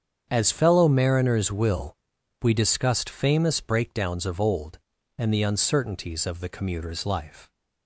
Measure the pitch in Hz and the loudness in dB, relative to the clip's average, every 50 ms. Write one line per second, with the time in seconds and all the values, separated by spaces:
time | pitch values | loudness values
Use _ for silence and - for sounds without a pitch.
0 | _ _ _ _ _ _ 127 117 104 - - - 156 165 175 180 175 156 135 131 | _ _ _ _ _ _ -2 0 0 0 0 2 4 4 6 6 6 6 4 4
1 | 127 131 131 131 127 127 120 110 98 - 104 98 113 110 95 - 69 67 _ _ | 4 4 2 2 2 2 2 2 0 -2 -2 0 0 0 0 0 -4 -10 _ _
2 | _ _ _ _ _ _ _ _ - 120 110 110 110 - - - - 127 117 - | _ _ _ _ _ _ _ _ 0 0 2 2 2 0 0 0 0 0 0 0
3 | - - - - - 139 151 160 165 165 147 - - - 113 113 120 - _ 110 | -4 -8 -6 -2 0 2 2 2 2 0 -2 -4 -4 -2 -2 -2 -2 -2 _ -4
4 | 98 90 90 90 87 95 87 87 104 110 98 82 76 80 - - _ _ _ _ | -2 -2 -2 -2 -4 -4 -2 0 0 0 0 0 -4 -10 -16 -20 _ _ _ _
5 | _ _ _ - 117 110 107 104 104 104 104 101 - - 151 143 120 113 95 - | _ _ _ -4 0 0 2 2 2 0 0 0 0 0 0 0 0 -2 -8 -8
6 | - 87 82 80 - 92 87 85 87 90 - - 101 92 87 82 80 82 82 - | -8 -8 -6 -4 -4 -6 -6 -6 -8 -10 -6 -6 -4 -4 -4 -4 -6 -8 -8 -6
7 | - 101 98 85 78 78 - - - _ _ _ _ _ _ _ _ | -4 -4 -4 -4 -6 -10 -18 -20 -20 _ _ _ _ _ _ _ _